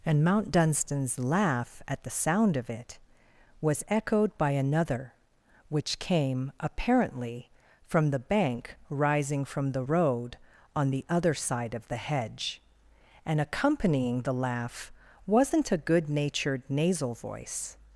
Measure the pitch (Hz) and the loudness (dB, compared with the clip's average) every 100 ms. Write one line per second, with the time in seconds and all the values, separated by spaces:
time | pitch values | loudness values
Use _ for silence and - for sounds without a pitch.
0 | - 151 165 208 - 170 160 147 - 143 | 2 4 4 2 2 2 4 2 -2 -2
1 | 131 - 127 175 196 123 120 - - 139 | -2 -2 0 2 2 0 -4 -12 -8 -8
2 | 123 - 156 185 220 139 117 113 - - | -6 -2 0 4 2 2 -4 -10 -12 -20
3 | - _ _ _ - - 156 151 - 214 | -20 _ _ _ -20 -4 -2 -2 0 -2
4 | - 214 214 - 147 143 135 156 170 123 | 2 2 2 0 0 2 2 2 0 -2
5 | 127 _ _ _ _ - _ 151 - - | -6 _ _ _ _ -20 _ -4 -4 -8
6 | - 175 135 127 135 - 156 - - 254 | 0 0 2 -2 -4 -6 -8 -4 2 2
7 | 208 127 120 120 - _ _ _ _ 170 | 2 -4 -8 -10 -16 _ _ _ _ 2
8 | 151 139 - 208 156 120 - - - 139 | 2 0 0 2 2 -2 -8 -20 -8 0
9 | 147 147 139 143 135 - 139 131 127 165 | 2 2 0 -2 -2 -2 -2 -2 0 2
10 | 156 120 120 - - - _ 156 139 135 | 2 0 -4 -14 -20 -20 _ 0 0 0
11 | - 175 170 143 - 123 117 117 - 117 | 0 2 2 0 -2 -4 -4 -8 -8 -8
12 | - 147 110 120 - - _ _ _ _ | -2 -2 -2 -8 -10 -10 _ _ _ _
13 | - - - 156 147 - 285 302 190 139 | -20 -12 -2 0 0 0 0 2 2 2
14 | 123 123 123 127 127 120 120 - - - | 0 -2 -2 -2 -2 -2 -6 -10 -16 -18
15 | - - - 220 277 330 - 180 - 165 | -20 -16 2 2 4 2 2 -2 2 2
16 | 151 147 143 - 147 135 - 139 170 170 | 2 0 0 -2 -2 -4 -2 0 2 0
17 | 131 113 107 107 120 - - - - | -4 -6 -10 -10 -10 -10 -10 -14 -20